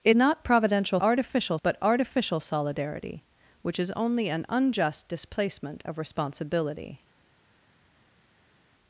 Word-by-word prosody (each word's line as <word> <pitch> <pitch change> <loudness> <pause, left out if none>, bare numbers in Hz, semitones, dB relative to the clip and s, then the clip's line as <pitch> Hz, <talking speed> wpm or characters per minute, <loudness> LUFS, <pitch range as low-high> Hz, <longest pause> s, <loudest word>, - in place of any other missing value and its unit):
It 225 +1 +8
not 285 +7 +4
providential 205 -6 +4
artificial, 225 -4 +2
but 175 - +1
artificial 230 - +2
solidarity, 150 -1 -4 0.4
which 175 0 -4
is 180 +1 -1
only 230 -2 0
an 160 +1 -3
unjust 235 - +1
displacement 170 -3 -5
of 160 - -8
responsibility. 155 -1 -4
190 Hz, 100 wpm, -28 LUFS, 155-235 Hz, 0.4 s, It